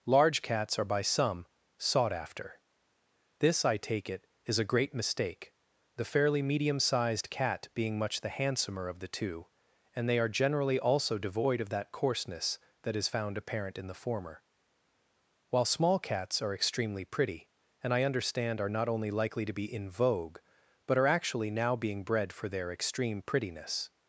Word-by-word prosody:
Large 145 +4 +7
Cats 110 -2 -1
are - - +1
by 100 0 0
some 105 -11 +2 0.3
sought - - +3
after. - - -8 0.8
This, 155 +2 +4
I 110 - +4
take 105 -1 -4
it, 95 - -7 0.2
is 115 -2 +3
a 115 - +2
great 130 +6 +2
mistake, 115 - -2 0.4
the - - -4
fairly 145 0 +3
medium 145 0 +1
sized 120 -4 +2
Cat - - -2
being 110 -2 -1
much 110 -1 -1
the - - -4
handsomer 115 -9 -1
of 90 -1 -7
the 95 0 -9
two, 85 -3 -5 0.5
and 120 0 -1
they 120 - +4
are 115 -1 +3
generally 135 +2 +2
also 140 -7 +2
devoid 115 +5 0
of 110 - -5
that 100 -1 -4
coarseness - - -1 0.2
that 115 - -3
is 100 -3 +1
found 105 -3 -3
apparent 105 -2 -5
in 95 0 -8
the 90 - -12
former; 100 -10 -6 1.1
while 125 -1 +3
small 170 +4 +4
Cats 95 - -1
are 100 - -1
extremely 100 -1 0
pretty, - - -2 0.3
and 125 -1 +1
I 125 +2 +4
understand 125 -4 0
are 100 - -1
not 110 +2 0
only 110 -2 -1
likely 110 +1 -1
to 110 0 -5
be 105 +1 -5
"in 100 -5 -7
vogue," 90 -6 +1 0.5
but 130 - +3
are 135 +1 +6
actually 130 -9 +2
now 120 +3 +1
being 105 -4 -4
bred 105 -3 0
for 105 - -7
their 95 -3 -4
extreme 105 +3 -2
prettiness. 95 - -2
110 Hz, 175 wpm, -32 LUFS, 100-130 Hz, 1.1 s, Large